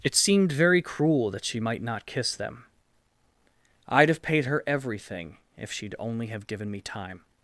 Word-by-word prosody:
It - - 0
seemed 200 -3 +6
very 175 +5 +5
cruel 150 -7 +1
that 100 0 -9
she 115 - -2
might 115 +1 -3
not 115 -2 -6
kiss - - -2
them. - - -9 1.2
'I'd 150 +4 +7
have 160 -1 +1
paid 155 -4 +1
her 150 +3 -1
everything 105 - -5 0.2
if - - -12
she'd 100 -4 -7
only 115 +1 -6
have 110 -1 -11
given 105 -1 -8
me 100 - -9
time. 95 -2 -11
115 Hz, 180 wpm, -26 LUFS, 105-150 Hz, 1.2 s, I'd